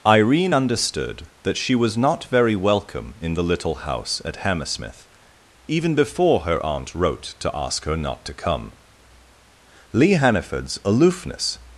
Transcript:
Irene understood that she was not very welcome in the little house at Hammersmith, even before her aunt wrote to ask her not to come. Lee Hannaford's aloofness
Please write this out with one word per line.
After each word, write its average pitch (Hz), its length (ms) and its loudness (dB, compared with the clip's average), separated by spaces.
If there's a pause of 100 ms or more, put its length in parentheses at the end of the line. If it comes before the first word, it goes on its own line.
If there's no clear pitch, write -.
Irene 127 500 4
understood 107 720 -2 (160)
that 95 140 0
she - 180 0
was 117 220 2
not 139 340 0
very 120 240 4
welcome 92 680 -2
in 82 120 -2
the 85 100 0
little 85 320 0
house 67 500 -6
at 80 120 -8
Hammersmith, - 720 -6 (580)
even 160 300 0
before 147 440 2
her 80 240 -2
aunt 71 300 -6
wrote 82 460 -2
to - 120 -4
ask 67 300 -6
her 78 140 -2
not 69 300 -6
to 80 60 -12
come. 64 400 -4 (1200)
Lee 160 200 4
Hannaford's 101 720 0
aloofness 135 760 0 (180)